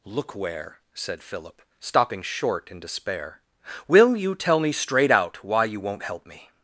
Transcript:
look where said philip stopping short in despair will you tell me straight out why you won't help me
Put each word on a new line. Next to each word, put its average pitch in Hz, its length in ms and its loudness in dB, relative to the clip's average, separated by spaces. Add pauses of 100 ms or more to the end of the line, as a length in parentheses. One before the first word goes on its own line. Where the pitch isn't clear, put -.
look 117 320 -8
where 85 440 -8 (140)
said - 300 -10
philip 82 380 -14 (180)
stopping 113 420 0
short - 500 -4
in 90 80 -16
despair 82 640 -8 (460)
will 226 280 8
you 190 200 -2
tell 165 240 2
me 156 120 0
straight 135 400 2
out 90 320 2
why 110 220 2
you 107 140 -8
won't 101 240 -6
help 87 220 -10
me - 240 -20 (140)